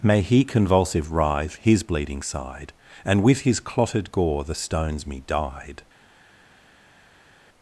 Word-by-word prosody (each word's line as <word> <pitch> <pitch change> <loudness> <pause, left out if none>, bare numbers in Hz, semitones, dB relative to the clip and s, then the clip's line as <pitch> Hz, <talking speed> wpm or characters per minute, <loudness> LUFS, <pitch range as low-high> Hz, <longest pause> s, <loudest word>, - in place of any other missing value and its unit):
May 105 -2 +4
he 125 +9 +5
convulsive 95 - +1
writhe 75 -2 -1
his 110 -4 +4
bleeding 70 -2 -5
side, 65 -1 -9 0.3
And 100 +1 +3
with 135 +3 +5
his 125 -5 +2
clotted 110 -5 -2
gore 75 -7 -1
the - - -6
stones 75 -2 -4
me 70 -2 -11
dyed! 65 - -7
90 Hz, 125 wpm, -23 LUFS, 75-110 Hz, 0.3 s, he